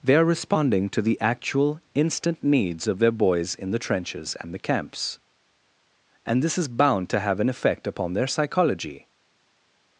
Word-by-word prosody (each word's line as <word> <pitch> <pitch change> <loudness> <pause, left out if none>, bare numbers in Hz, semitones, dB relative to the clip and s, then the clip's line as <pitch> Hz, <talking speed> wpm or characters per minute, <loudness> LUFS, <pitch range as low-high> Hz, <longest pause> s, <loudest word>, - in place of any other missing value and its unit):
They 135 +1 +6
are 165 +1 +6
responding 145 - +1
to - - -1
the 110 +2 0
actual, 140 +6 +1
instant 160 +3 0
needs 95 - +1
of - - 0
their 115 +2 +5
boys 90 -6 +1
in 95 - -8
the 115 - -1
trenches 85 -7 -4
and 85 - -12
the 95 - -8
camps; - - -3 1.1
and 120 +2 +1
this 165 +3 0
is 175 -4 0
bound 120 -7 +2
to - - +1
have 100 -1 -1
an 105 - +2
effect 130 - -1
upon 90 0 -4
their 115 +7 +1
psychology. 135 - -1
115 Hz, 170 wpm, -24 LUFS, 95-145 Hz, 1.1 s, They